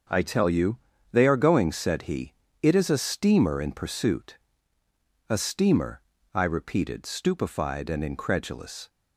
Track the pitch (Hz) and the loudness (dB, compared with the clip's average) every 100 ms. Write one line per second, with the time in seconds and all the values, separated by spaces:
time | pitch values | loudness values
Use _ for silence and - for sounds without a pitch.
0 | _ 92 90 123 92 85 90 120 _ _ | _ -2 0 0 2 2 0 -2 _ _
1 | _ 117 131 135 147 165 82 - 95 80 | _ 4 4 4 4 4 2 0 -2 -2
2 | - 69 64 _ _ _ 151 196 180 139 | -4 -8 -8 _ _ _ 2 2 2 -2
3 | - - 202 208 90 71 73 - - - | -2 0 4 4 4 0 -4 -6 -10 -2
4 | 120 67 - - _ _ _ _ _ _ | -2 -2 -6 -20 _ _ _ _ _ _
5 | _ _ _ 107 - - 196 127 64 57 | _ _ _ -4 -4 0 4 4 0 -10
6 | _ _ _ 95 90 80 - 101 82 57 | _ _ _ -2 0 -2 -2 -4 -2 -6
7 | - - 180 185 90 - 73 69 62 78 | -10 -4 -4 -2 -4 -4 -6 -6 -6 -4
8 | 76 71 - 90 - 65 - - - _ | -4 -6 -2 -2 -4 -12 -12 -16 -18 _
9 | _ | _